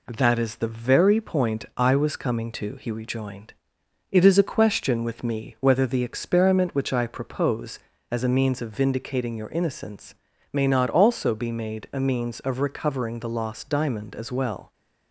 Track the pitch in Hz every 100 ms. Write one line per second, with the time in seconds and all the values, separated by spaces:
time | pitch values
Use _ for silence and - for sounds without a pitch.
0 | - 107 123 117 113 - 113 113 117 135
1 | 190 220 220 156 117 110 - - 127 139
2 | 151 - 127 117 113 - 104 127 117 110
3 | 110 113 104 101 107 _ _ _ _ _
4 | _ 190 190 190 196 - 220 - - 117
5 | 117 - 120 110 113 - 135 127 131 127
6 | 123 - - 175 190 185 180 143 131 127
7 | 117 - 117 - 160 113 120 - _ _
8 | _ 120 123 127 135 127 113 107 135 131
9 | - 131 117 113 107 165 170 - - 104
10 | - - _ _ _ 139 139 131 123 160
11 | 214 233 127 107 120 117 110 110 - 135
12 | 135 127 120 117 135 127 139 - 151 139
13 | 113 117 117 117 110 110 - 147 151 110
14 | 107 - 117 123 127 98 90 _ _ _
15 | _